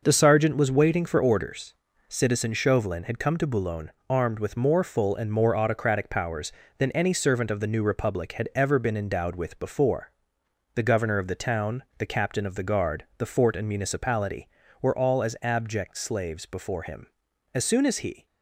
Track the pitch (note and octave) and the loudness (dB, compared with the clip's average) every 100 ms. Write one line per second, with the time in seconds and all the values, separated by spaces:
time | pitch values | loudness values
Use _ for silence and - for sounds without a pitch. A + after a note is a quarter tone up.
0 | - C#3+ D3+ D3+ D#3 C#3 C#3 C3+ D#3 E3+ | 4 6 8 8 4 2 2 4 4 2
1 | E3+ D#3+ B2+ G2+ A#1 - - _ _ _ | 0 2 4 2 0 -10 -18 _ _ _
2 | _ - B2+ A#2+ A#2 A2+ C#3 B2+ G#2 E2+ | _ -2 0 0 -2 0 2 2 2 -6
3 | F2 A#2 D3 E3 D#3 A2+ F2+ E2 D#2 _ | -6 -4 -2 -2 0 0 -2 -6 -10 _
4 | _ C3 A#2+ A2 G#2 A#2+ C3+ E3+ F3+ - | _ 0 0 -2 -4 0 2 2 0 0
5 | G2+ G2+ A2 G#2+ A2+ G#2 A2 A2 A#2 G#2 | 0 0 -2 2 2 2 0 0 0 -2
6 | - G#2 E2+ D#2+ D2+ - - _ C3+ D3+ | -2 -4 -4 -6 -10 -14 -20 _ -2 0
7 | F3+ F3+ C#3+ A#2+ A2+ G#2 G#2+ A2 G#2 - | 0 2 2 2 0 -2 -2 0 0 0
8 | A2 F#2+ E2 - A2+ B2+ C#3 C#3+ A#2 G#2+ | -2 -2 -8 -6 -4 0 2 2 2 -2
9 | G2+ F#2+ F2 F2 E2 - - - C3 F2 | -2 -2 -2 -4 -8 -8 -8 2 2 2
10 | - _ _ _ _ _ _ - A#2 A2+ | -6 _ _ _ _ _ _ -4 2 2
11 | A2+ G#2 F#2 F#2 - A2 G#2 A#2+ - _ | 2 -2 -2 -4 -2 -2 -2 -6 -12 _
12 | A2 - G2+ - G2+ F#2 F#2+ G#2 E2+ D#2 | -4 -2 -2 -2 -4 -6 -2 0 0 -2
13 | - _ A#2 - A#2+ F#2+ G#2+ G2+ F#2+ - | -10 _ -4 2 2 2 -4 -4 -4 -4
14 | B2+ A2+ G2 - - _ _ _ C3 - | -2 -2 -2 -6 -14 _ _ _ -2 0
15 | C3 C3 A2+ - A#2+ A#2 A2+ G#2 F2+ - | 0 0 -2 -4 -2 -2 -2 -4 -6 -10
16 | - A2 F2 D#2+ - F#2 - F2+ D#2+ C#2 | -6 -4 -4 -8 -10 -10 -6 -6 -6 -14
17 | - _ _ _ _ - - A#3+ C#4 - | -16 _ _ _ _ -4 0 2 2 0
18 | F#2+ - _ _ | -6 -10 _ _